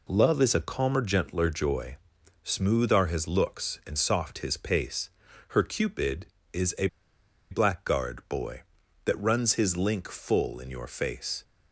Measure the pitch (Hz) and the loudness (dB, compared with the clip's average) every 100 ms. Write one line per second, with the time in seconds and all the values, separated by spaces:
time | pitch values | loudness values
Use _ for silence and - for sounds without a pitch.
0 | - 95 127 143 131 - - - 131 135 | 0 4 4 6 4 2 -2 -2 0 0
1 | 107 95 82 82 85 76 73 65 60 67 | 2 0 0 0 0 0 -2 -2 -4 -12
2 | _ _ - _ - - 95 117 120 104 | _ _ -20 _ -8 -2 2 2 4 4
3 | 90 85 78 90 85 - - - - 76 | 4 0 0 2 0 -2 -10 -10 -8 -4
4 | - 95 73 - 67 - - 85 60 - | 0 0 -2 -8 -6 -6 0 0 0 -8
5 | - _ _ - - 107 - - 214 - | -10 _ _ -20 0 0 0 -2 -2 0
6 | 69 69 - _ _ 90 90 - 95 _ | -2 -2 -10 _ _ -2 -2 0 -4 _
7 | _ _ _ _ _ 107 104 90 - 71 | _ _ _ _ _ 0 2 0 0 0
8 | 62 57 _ 69 57 58 _ _ _ _ | 0 -8 _ -4 -4 -8 _ _ _ _
9 | - - 104 117 117 - 101 87 98 107 | -2 0 0 2 2 2 2 2 0 0
10 | - - - 101 64 60 64 64 60 - | -6 -14 0 0 2 -6 -10 -10 -10 -4
11 | 69 62 - - _ _ _ | -4 -4 -8 -8 _ _ _